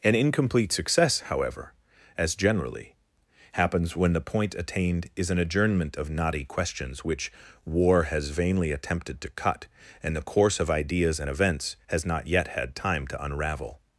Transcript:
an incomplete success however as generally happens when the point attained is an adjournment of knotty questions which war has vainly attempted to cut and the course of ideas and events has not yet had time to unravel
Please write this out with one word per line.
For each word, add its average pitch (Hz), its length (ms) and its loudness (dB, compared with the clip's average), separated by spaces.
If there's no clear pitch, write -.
an 107 120 6
incomplete 123 560 2
success - 500 2
however - 520 -4
as 82 180 0
generally 82 600 0
happens 87 420 0
when 87 180 4
the 82 80 2
point 107 340 -2
attained 87 600 -2
is 90 140 -2
an 92 80 0
adjournment 87 600 0
of 73 120 -6
knotty 78 360 -2
questions - 580 -6
which - 280 -4
war 87 380 6
has 73 260 -2
vainly 87 420 0
attempted 71 500 -6
to - 80 -10
cut - 380 -4
and 78 140 -4
the 73 60 -4
course 104 380 2
of 82 100 0
ideas 78 500 2
and 71 100 -4
events 76 480 0
has 82 180 -2
not 82 220 -4
yet 87 200 2
had 64 280 -6
time 78 320 -2
to - 160 -8
unravel 73 560 -6